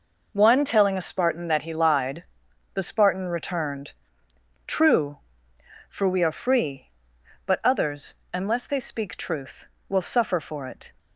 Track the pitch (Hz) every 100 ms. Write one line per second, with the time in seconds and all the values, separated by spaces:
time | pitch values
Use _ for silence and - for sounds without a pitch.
0 | _ _ _ 196 214 254 294 220 202 190
1 | - - 170 165 170 151 156 160 165 143
2 | 131 151 - _ _ _ _ - 180 -
3 | 202 185 180 170 - 175 151 139 143 -
4 | _ _ _ _ _ _ - - 320 214
5 | 143 143 _ _ _ _ _ - - -
6 | 196 185 170 - - 262 151 139 _ _
7 | _ _ _ - - 185 233 254 151 147
8 | - - _ 185 196 240 - 277 - -
9 | 202 - - 151 131 - - _ _ 190
10 | - 247 220 170 - 151 131 - - _
11 | _